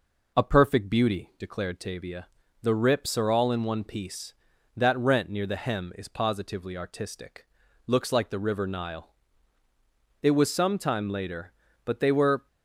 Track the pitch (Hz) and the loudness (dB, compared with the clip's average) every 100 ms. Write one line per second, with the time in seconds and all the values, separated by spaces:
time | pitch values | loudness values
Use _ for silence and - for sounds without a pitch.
0 | _ _ _ - - 143 139 131 101 113 | _ _ _ 0 6 6 6 2 2 2
1 | 120 92 - _ 98 - 95 87 95 92 | 2 0 -6 _ -12 -6 -6 -6 -8 -8
2 | 90 87 - _ _ _ 117 110 120 143 | -8 -12 -14 _ _ _ 0 2 4 2
3 | - - 110 113 123 120 110 110 104 110 | -2 -2 2 2 2 0 -2 -4 -4 -8
4 | 92 - - _ _ _ _ - 123 127 | -8 -12 -16 _ _ _ _ 0 2 2
5 | 123 127 95 101 98 98 127 107 90 90 | 2 2 2 -4 -4 -4 -4 -4 -6 -12
6 | 95 - 110 101 95 98 90 90 87 - | -14 -2 -2 -2 -6 -10 -8 -10 -10 -10
7 | 104 - - - _ _ _ _ - 127 | -10 -10 -18 -20 _ _ _ _ 0 0
8 | - 127 104 101 107 101 95 95 85 82 | 2 -2 -2 -4 -4 -2 -4 -4 -6 -10
9 | - _ _ _ _ _ _ _ _ _ | -14 _ _ _ _ _ _ _ _ _
10 | _ _ 147 147 143 - 185 202 147 113 | _ _ 2 4 2 2 0 0 -2 -2
11 | 104 98 92 85 85 _ _ _ - 120 | -2 -4 -4 -8 -12 _ _ _ -6 0
12 | 139 143 143 139 _ _ | 2 4 2 2 _ _